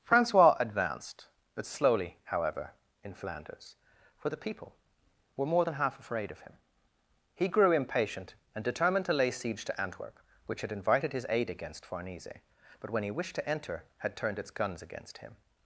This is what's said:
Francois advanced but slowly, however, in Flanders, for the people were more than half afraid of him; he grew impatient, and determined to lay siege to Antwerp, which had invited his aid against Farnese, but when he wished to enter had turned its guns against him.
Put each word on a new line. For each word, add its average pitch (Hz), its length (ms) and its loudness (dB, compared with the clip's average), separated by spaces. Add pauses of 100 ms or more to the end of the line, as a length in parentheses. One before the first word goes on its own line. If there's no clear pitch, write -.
Francois 233 560 8
advanced 95 680 -2 (260)
but - 120 -6
slowly, 107 580 2
however, 78 480 -2 (320)
in 101 100 -10
Flanders, 80 640 -10 (420)
for - 140 -4
the 147 120 -12
people - 320 -10 (640)
were 139 80 0
more 170 180 2
than 160 120 -2
half 139 240 -2
afraid 110 320 -4
of 76 80 -12
him; - 180 -20 (760)
he 185 120 0
grew 190 240 6
impatient, 123 640 0 (220)
and 107 100 -6
determined 185 400 0
to 180 80 0
lay 131 180 2
siege 110 340 -6
to - 160 -4
Antwerp, 95 380 -10 (280)
which - 140 -6
had 98 100 -6
invited 107 420 0
his 127 160 -4
aid 117 200 0
against 85 360 -12
Farnese, 90 420 -10 (520)
but - 100 -12
when 107 140 -2
he 104 80 -4
wished 160 240 -6
to - 120 -4
enter 147 380 -6 (140)
had - 180 -4
turned 104 220 -4
its - 120 -10
guns 95 300 -4
against - 380 -14
him. 55 180 -18 (280)